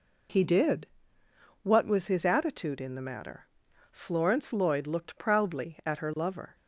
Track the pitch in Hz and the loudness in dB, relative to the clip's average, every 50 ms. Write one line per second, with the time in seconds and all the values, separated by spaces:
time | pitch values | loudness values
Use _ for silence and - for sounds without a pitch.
0 | _ _ _ _ _ - - 196 185 185 175 185 294 320 240 170 156 _ - - | _ _ _ _ _ 0 2 2 4 6 4 4 4 4 0 -2 -4 _ -20 -20
1 | _ _ _ _ _ _ _ _ - - _ _ _ 190 214 226 - - 208 196 | _ _ _ _ _ _ _ _ -20 -20 _ _ _ 4 4 4 4 2 0 0
2 | 185 - 196 170 - 175 185 269 311 311 - - - 151 139 131 131 131 127 131 | 2 0 -2 2 2 2 2 2 0 -2 -6 -4 -6 -6 -6 -6 -6 -8 -8 -8
3 | 131 131 127 107 - - - - - _ _ _ _ _ _ _ - _ _ - | -8 -8 -8 -8 -10 -12 -14 -14 -18 _ _ _ _ _ _ _ -20 _ _ -20
4 | - - 175 165 165 180 226 311 - - - 202 185 170 147 143 143 147 160 170 | -8 -4 0 2 2 2 2 2 -2 -4 -2 0 2 2 2 0 -2 -2 -4 -4
5 | - - - _ - 226 208 214 208 185 170 131 127 170 151 - _ 160 151 - | -6 -8 -16 _ 0 2 2 2 2 0 -2 -6 -6 -8 -10 -6 _ -4 -4 -2
6 | 160 151 156 156 160 185 190 175 - - - _ _ | -4 -4 -4 -2 -4 -4 -4 -8 -12 -14 -16 _ _